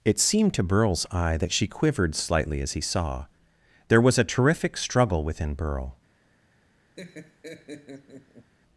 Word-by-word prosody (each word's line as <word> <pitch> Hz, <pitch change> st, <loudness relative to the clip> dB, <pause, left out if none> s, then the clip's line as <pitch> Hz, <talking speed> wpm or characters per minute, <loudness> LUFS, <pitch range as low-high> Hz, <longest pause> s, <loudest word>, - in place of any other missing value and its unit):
It 105 Hz, -2 st, +1 dB
seemed 210 Hz, -3 st, +4 dB
to 115 Hz, -, 0 dB
Burl's 95 Hz, -2 st, +1 dB
eye 85 Hz, -2 st, -2 dB
that -, -, -4 dB
she -, -, +1 dB
quivered 95 Hz, -, -1 dB
slightly 75 Hz, -3 st, -2 dB
as 70 Hz, -, -5 dB
he -, -, -6 dB
saw. -, -, -4 dB, 0.6 s
There 115 Hz, 0 st, +6 dB
was 130 Hz, +1 st, +4 dB
a 125 Hz, -, +5 dB
terrific 140 Hz, +9 st, +1 dB
struggle 110 Hz, -11 st, 0 dB
within 75 Hz, -1 st, -6 dB
Burl. 70 Hz, -3 st, -7 dB
95 Hz, 130 wpm, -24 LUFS, 80-125 Hz, 0.6 s, There